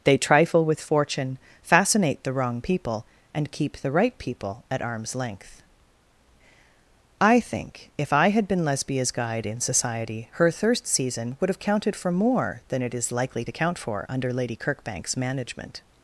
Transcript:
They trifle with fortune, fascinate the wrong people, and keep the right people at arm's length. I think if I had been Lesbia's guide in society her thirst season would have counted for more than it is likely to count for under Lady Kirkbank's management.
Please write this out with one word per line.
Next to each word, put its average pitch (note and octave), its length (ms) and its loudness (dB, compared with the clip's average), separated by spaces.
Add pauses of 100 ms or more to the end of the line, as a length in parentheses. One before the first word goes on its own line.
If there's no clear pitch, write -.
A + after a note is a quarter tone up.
They C#3 140 6
trifle D#3+ 480 6
with D#3 160 0
fortune, C#3 560 0 (260)
fascinate F3+ 600 4
the C3+ 100 -2
wrong B2 280 -2
people, A#2+ 460 -2 (280)
and D3+ 180 -2
keep - 300 -6
the C#3 100 -4
right G#3+ 260 0
people G#2+ 540 -8
at C3 100 -4
arm's A2 320 -6
length. B2 480 -8 (1600)
I A3+ 200 6
think - 580 -8
if D3 160 0
I D#3+ 160 6
had G#3 160 2
been F3+ 180 0
Lesbia's C3+ 460 -2
guide A2+ 340 -4
in A2 160 -4
society A2+ 760 -4
her E3+ 180 4
thirst A#3 340 0
season B2 540 -2
would F#3 100 2
have F#3 80 -2
counted G#3 380 0
for F3+ 160 -4
more F#3 560 0
than C3 120 -2
it B2 140 -4
is A#2+ 160 -4
likely B2 340 -2
to - 100 -8
count E3+ 260 -2
for G#2 300 -4
under B2+ 240 -2
Lady B2 240 -4
Kirkbank's - 580 -6
management. B2+ 720 -8 (180)